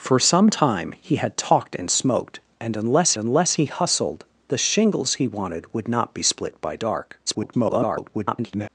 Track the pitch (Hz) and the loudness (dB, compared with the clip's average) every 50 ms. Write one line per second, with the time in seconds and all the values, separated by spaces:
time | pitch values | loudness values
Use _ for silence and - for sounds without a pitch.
0 | - - 131 127 - - 170 175 208 220 - - 156 131 107 87 82 80 - _ | 2 2 2 4 4 4 6 6 6 6 6 4 2 2 2 0 -4 -6 -10 _
1 | _ - 156 - - 113 - - - - 165 135 - - - - 90 87 - - | _ -2 -2 0 0 -4 -4 -6 2 2 2 2 2 -4 -10 -10 -4 -2 -2 0
2 | - 131 117 92 - - - - _ _ _ _ 113 117 107 107 107 117 127 165 | 0 2 0 0 -2 -4 -16 -20 _ _ _ _ -6 -4 -2 -2 0 2 2 4
3 | 180 - - 110 107 117 127 156 180 - - - 151 131 - - 180 165 - - | 4 2 0 0 -2 2 2 2 2 2 2 0 -2 -2 0 -2 -2 0 0 -2
4 | 120 76 71 92 - _ _ _ _ _ 135 120 - - - 202 220 214 170 156 | -2 -4 -4 -8 -14 _ _ _ _ _ -4 -2 -2 0 2 4 2 4 2 0
5 | 135 - - - 139 117 107 104 95 90 82 82 - - - 113 104 117 120 120 | -2 -2 -2 -2 -2 -2 -2 -4 -4 -4 -4 -8 -10 -6 -6 -6 -4 0 0 0
6 | 110 - _ - - - - - 95 - - _ - 78 76 - - 110 95 73 | -2 -2 _ -4 -4 -4 -2 -2 -8 -8 -8 _ -6 -6 -6 -4 -4 -4 -4 -4
7 | - _ - _ _ - - 117 104 - - 127 113 98 - 113 120 107 - - | -6 _ -20 _ _ -6 -4 -4 -6 -2 0 0 0 2 2 0 0 0 -2 -4
8 | - - _ 110 101 - - - 117 - - 104 104 104 | -6 -6 _ -2 -2 -2 -2 -2 -6 -4 -4 -6 -6 -6